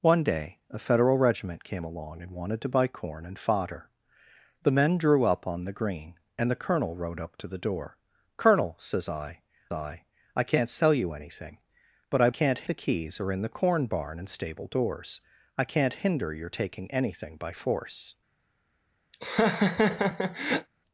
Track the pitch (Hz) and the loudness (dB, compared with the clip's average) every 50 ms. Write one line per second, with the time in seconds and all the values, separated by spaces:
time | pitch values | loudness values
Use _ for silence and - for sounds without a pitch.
0 | - 160 165 170 151 117 85 78 76 82 - _ _ _ - 110 - - 123 117 | 6 6 6 6 4 2 0 0 -4 -8 -12 _ _ _ -12 -12 2 4 4 6
1 | 120 127 135 131 135 123 113 - - 92 85 80 - - 98 92 82 80 82 85 | 6 6 6 6 4 4 4 2 -4 -8 -8 -8 -8 -8 -8 -6 -6 -6 -6 -8
2 | 78 78 80 85 87 90 92 87 87 95 110 113 - 127 131 131 127 127 - - | -8 -8 -10 -12 -12 -12 -8 -6 -4 -4 -4 -4 -4 0 2 2 2 2 -2 -8
3 | - 82 78 80 82 87 95 - - - 107 98 90 85 85 - - _ _ _ | -8 -8 -8 -10 -10 -10 -10 -4 0 2 2 2 0 -4 -6 -12 -14 _ _ _
4 | _ _ _ _ _ _ - _ _ _ _ _ _ 151 131 139 143 156 180 175 | _ _ _ _ _ _ -20 _ _ _ _ _ _ 2 4 4 4 4 2 2
5 | 160 151 147 139 120 101 90 - - 92 87 87 87 95 98 - 110 104 90 80 | 4 6 6 6 6 4 4 2 0 -6 -4 -4 -4 -6 -4 -2 -2 -2 -2 -4
6 | 78 85 87 _ _ _ _ - 120 123 127 - - - 180 160 117 82 85 90 | -8 -14 -18 _ _ _ _ -2 0 0 0 -2 0 0 0 0 0 -2 -2 -4
7 | 87 85 85 82 82 - _ - - 85 95 90 - 110 95 82 71 76 - _ | -6 -6 -4 -6 -8 -10 _ -12 -10 -8 -8 -4 -2 -2 -2 -2 -6 -8 -12 _
8 | _ _ _ _ _ _ _ - - 226 208 175 - 85 - - - - - 95 | _ _ _ _ _ _ _ 4 6 6 6 6 2 -2 -6 -6 -4 -2 0 0
9 | 87 - 80 76 73 73 80 _ _ _ _ _ _ _ 85 78 76 73 78 85 | 0 -2 -4 -4 -6 -8 -10 _ _ _ _ _ _ _ -6 -4 -4 -6 -8 -12
10 | _ _ _ _ _ _ _ 123 120 - - - 120 - - - 165 156 156 131 | _ _ _ _ _ _ _ -2 0 2 2 2 2 0 0 2 4 4 4 2
11 | 98 85 76 73 73 - - - 82 80 - _ _ _ _ _ _ _ _ _ | 0 -2 -4 -8 -12 -14 -14 -14 -14 -16 -16 _ _ _ _ _ _ _ _ _
12 | _ _ - 123 123 123 120 - 151 139 127 - - - - - - 156 117 85 | _ _ 2 4 4 4 4 2 2 2 2 0 -2 -6 -6 -2 0 0 0 0
13 | 80 80 - - 101 95 95 95 104 110 _ - - 180 175 160 135 104 - 85 | 0 -4 -4 -4 -2 -2 -2 -2 -2 -4 _ 0 0 0 2 0 0 0 0 -2
14 | - 76 80 82 92 - - - 92 82 78 80 82 - - 131 123 104 73 - | -2 -4 -8 -8 -6 -8 -6 -6 -6 -8 -6 -10 -12 -4 -2 0 0 0 -2 -6
15 | - - - - _ _ _ _ _ _ _ - 131 - - 156 139 127 - - | -8 -10 -10 -10 _ _ _ _ _ _ _ -4 -4 0 2 2 2 2 0 0
16 | - 196 175 135 95 78 78 78 82 87 - - 107 95 - - 95 - - 131 | 0 0 0 0 -2 -4 -4 -6 -6 -8 -4 -4 -4 -4 -4 -10 -10 -4 -2 0
17 | 135 107 87 - - 78 80 80 82 82 85 - - 131 110 80 - - - - | 0 0 -2 -6 -12 -12 -10 -8 -8 -8 -8 -4 -2 -2 -2 -2 -4 -6 -8 -6
18 | - - - _ _ _ _ _ _ _ _ _ _ _ _ _ _ _ _ _ | -6 -8 -8 _ _ _ _ _ _ _ _ _ _ _ _ _ _ _ _ _
19 | _ _ - - - - - - 226 214 - - 208 180 175 - 220 208 - - | _ _ -18 -14 -10 -2 2 4 4 4 4 4 2 2 4 4 4 4 4 2
20 | 202 190 - - 190 185 - - - - 262 - - _ _ _ _ _ | 0 -2 0 -2 -4 -4 -4 -6 -2 0 0 -2 -2 _ _ _ _ _